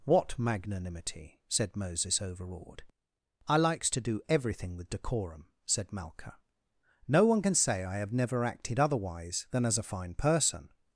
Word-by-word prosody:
"What 170 -2 +3
magnanimity," 95 -7 -5
said 90 - +1
Moses 90 -1 0
overawed. 90 -2 -11 0.6
"I 150 - +5
likes 165 0 +3
to 130 - 0
do 110 -2 -3
everything 110 - -1
with 90 0 -13
decorum," 95 - -6
said - - 0
Malka. - - -12 0.7
"No 165 +11 +7
one 225 -1 +5
can 195 -2 +1
say 115 - +4
I 95 +2 -6
have 105 0 -5
never 125 0 0
acted 120 +1 -4
otherwise 95 - -1
than 125 -1 +1
as 115 -2 +4
a 110 - -4
fine 90 -5 -9
person. 155 - +2
105 Hz, 155 wpm, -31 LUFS, 90-130 Hz, 0.7 s, No